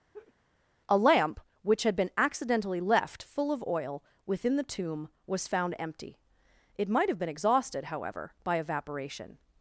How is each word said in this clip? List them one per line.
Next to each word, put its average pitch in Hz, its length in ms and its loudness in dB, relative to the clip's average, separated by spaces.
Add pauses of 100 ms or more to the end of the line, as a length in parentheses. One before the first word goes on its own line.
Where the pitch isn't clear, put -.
(880)
A 202 100 6
lamp 208 420 6 (220)
which 208 220 2
had 214 120 2
been 190 220 2
accidentally 226 600 0
left, 196 420 2
full 285 300 -2
of 247 160 -4
oil, 143 360 -4 (220)
within 233 300 0
the 285 80 0
tomb, 160 460 -6 (180)
was 185 200 -4
found 180 300 0
empty; - 400 -10 (580)
it 202 140 -2
might 226 180 4
have 196 120 -2
been 170 100 -2
exhausted, 202 560 0
however, 95 480 -8 (100)
by 175 140 2
evaporation. 143 800 -6 (240)